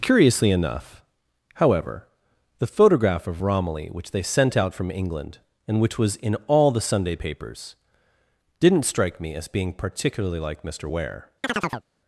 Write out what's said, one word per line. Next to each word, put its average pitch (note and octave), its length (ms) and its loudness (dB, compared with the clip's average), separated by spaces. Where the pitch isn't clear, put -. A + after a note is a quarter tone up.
Curiously D3 480 4
enough, E2 540 -2
however, F2 520 0
the - 80 -2
photograph A2+ 640 4
of F2 160 -6
Romilly F2 460 0
which - 240 -10
they G2 100 -2
sent C3 340 0
out F#2+ 180 0
from F#2 160 -4
England, E2 500 -6
and A2 140 0
which A2 160 0
was G#2+ 180 0
in G#2+ 200 -4
all D3 240 4
the A2+ 80 -2
Sunday F#2 360 -2
papers, C#2 600 -10
didn't F#3+ 260 6
strike - 340 -2
me D#2+ 140 -6
as D#2 140 -8
being F#2 260 -4
particularly F#2+ 640 -4
like D2+ 260 -8
Mister D#2+ 240 -10
Ware." D2 460 -8